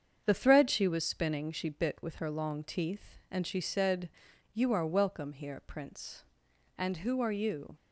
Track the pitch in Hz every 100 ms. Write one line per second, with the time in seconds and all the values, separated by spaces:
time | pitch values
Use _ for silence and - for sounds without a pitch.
0 | _ _ - 196 254 277 262 - 190 165
1 | - - 160 151 156 160 156 147 160 -
2 | - - 156 151 156 151 151 - 160 202
3 | - - _ 185 175 185 - - 190 180
4 | 175 - - _ _ 214 247 202 160 185
5 | 202 - 143 139 147 139 - - 139 -
6 | - - - _ _ _ _ - 185 170
7 | 202 254 233 202 214 151 - - _